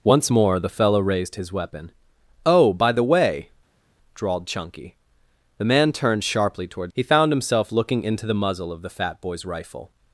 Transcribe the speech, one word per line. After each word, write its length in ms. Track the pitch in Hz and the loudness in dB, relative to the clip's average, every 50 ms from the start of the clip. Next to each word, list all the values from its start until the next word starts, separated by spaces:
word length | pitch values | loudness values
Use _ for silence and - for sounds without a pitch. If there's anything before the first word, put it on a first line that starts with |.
| _ | _
Once 280 | 107 131 147 - - | 6 4 4 4 2
more 300 | 120 113 107 98 92 92 | 4 4 4 4 2 0
the 100 | 85 90 | -2 -4
fellow 320 | - - 110 104 104 101 | 0 2 2 4 4 2
raised 340 | 95 98 95 92 90 - - | 2 0 0 -2 -4 -6 -8
his 160 | 104 92 87 | -12 -10 -8
weapon. 400 | 98 95 85 - - 76 82 82 _ _ _ _ _ _ _ _ _ _ - | -6 -8 -8 -8 -12 -16 -16 -16 _ _ _ _ _ _ _ _ _ _ 0
"Oh, 260 | 160 175 180 147 110 | 2 4 6 6 4
by 220 | 92 90 117 117 120 | 4 2 0 2 2
the 100 | 120 120 | 2 2
way!" 460 | 127 160 185 156 104 76 71 - _ _ _ _ _ _ _ _ _ _ _ _ _ _ | 2 4 4 4 2 0 -4 -10 _ _ _ _ _ _ _ _ _ _ _ _ _ _
drawled 320 | - 110 95 90 90 90 | -6 -4 -2 -2 -4 -6
Chunky. 480 | - - 98 85 85 - - 62 60 _ _ _ _ _ _ _ _ _ _ _ _ _ | -8 -8 -8 -10 -10 -14 -16 -18 -18 _ _ _ _ _ _ _ _ _ _ _ _ _
The 60 | _ 107 | _ 0
man 300 | 113 131 143 151 156 143 | 2 4 4 4 2 0
turned 300 | - 135 117 110 107 - | 0 0 0 0 0 -2
sharply 440 | - - 113 104 101 - - 92 | -2 0 0 0 0 -2 -6 -10
toward. 240 | 90 - 101 90 90 _ | -10 -8 -10 -10 -6 _
He 80 | - | -6
found 300 | 127 - 151 156 156 156 | 0 2 2 4 4 2
himself 400 | 151 135 127 - 123 113 107 - | 0 -2 0 0 0 0 0 0
looking 320 | 113 113 113 - 131 120 - | 0 -2 0 0 -2 -2 -2
into 240 | 110 110 104 - 107 | -2 -4 -4 -2 -2
the 60 | 107 | -2
muzzle 380 | 104 98 98 95 85 87 85 | 0 0 -2 -2 -4 -8 -10
of 100 | 85 82 | -10 -10
the 140 | 87 92 - | -12 -14 -8
fat 240 | - 92 87 82 _ | -6 -6 -6 -6 _
boy's 240 | - 92 87 82 - | -8 -8 -8 -8 -8
rifle. 460 | 92 85 82 - - - 62 - _ _ _ _ _ | -8 -10 -10 -10 -12 -16 -16 -16 _ _ _ _ _